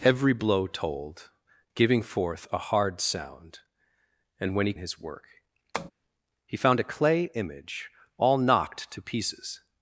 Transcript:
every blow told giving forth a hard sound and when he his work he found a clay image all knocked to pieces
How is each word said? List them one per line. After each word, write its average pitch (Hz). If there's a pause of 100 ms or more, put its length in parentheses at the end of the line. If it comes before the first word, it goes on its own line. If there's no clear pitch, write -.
every 131
blow 107
told 76 (460)
giving 117
forth 87
a 98
hard 101
sound 76 (800)
and 95
when 101
he 104
his 90
work 80 (1200)
he -
found 127
a 110
clay 165
image 76 (280)
all 135
knocked 123
to 98
pieces - (180)